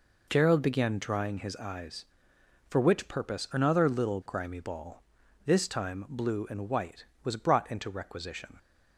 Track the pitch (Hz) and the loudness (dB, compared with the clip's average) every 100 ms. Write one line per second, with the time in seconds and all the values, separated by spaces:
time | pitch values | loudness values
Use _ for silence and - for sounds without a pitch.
0 | _ _ _ 143 160 165 139 127 120 104 | _ _ _ 4 6 6 4 2 0 0
1 | - 104 104 101 101 - 107 92 82 - | -2 -2 -2 -4 -6 -8 -10 -10 -12 -14
2 | - _ _ _ _ _ _ 139 135 202 | -18 _ _ _ _ _ _ 4 4 2
3 | - - - 101 - 131 139 165 160 123 | -2 -6 -4 -6 -4 2 4 4 4 2
4 | 117 98 - 98 90 90 87 80 82 - | 0 -2 -4 -6 -6 -8 -8 -8 -10 -16
5 | _ _ _ _ - 185 - 127 92 92 | _ _ _ _ 2 2 2 -4 -4 -6
6 | 101 127 117 107 107 101 101 127 85 - | -8 -2 -2 -2 -4 -6 -2 -2 -4 -12
7 | - _ 131 113 165 131 - 107 107 95 | -20 _ -6 -2 4 4 4 -8 -6 -8
8 | - 90 87 82 - - _ _ _ | -8 -10 -10 -10 -14 -20 _ _ _